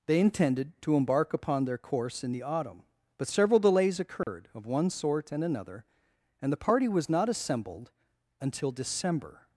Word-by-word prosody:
They 155 Hz, +2 st, +4 dB
intended 160 Hz, -8 st, +2 dB
to 155 Hz, -2 st, +3 dB
embark 140 Hz, +3 st, +2 dB
upon 140 Hz, -4 st, 0 dB
their 125 Hz, -1 st, -3 dB
course 120 Hz, +2 st, -4 dB
in 125 Hz, -, -3 dB
the 125 Hz, 0 st, -5 dB
autumn; 160 Hz, +4 st, -5 dB, 0.3 s
but -, -, -5 dB
several 210 Hz, +2 st, +5 dB
delays 190 Hz, -2 st, +5 dB
occurred, 90 Hz, -, -6 dB
of 110 Hz, -1 st, -14 dB
one 145 Hz, +9 st, +1 dB
sort 150 Hz, -2 st, -2 dB
and 150 Hz, +2 st, -3 dB
another, 115 Hz, -, -5 dB, 0.6 s
and 140 Hz, +2 st, -1 dB
the 150 Hz, -, -7 dB
party 245 Hz, +4 st, +4 dB
was 170 Hz, -8 st, 0 dB
not 170 Hz, +7 st, +3 dB
assembled 120 Hz, -, -4 dB, 0.5 s
until 135 Hz, +1 st, -3 dB
December. 140 Hz, +4 st, -4 dB
150 Hz, 170 wpm, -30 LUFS, 130-180 Hz, 0.6 s, several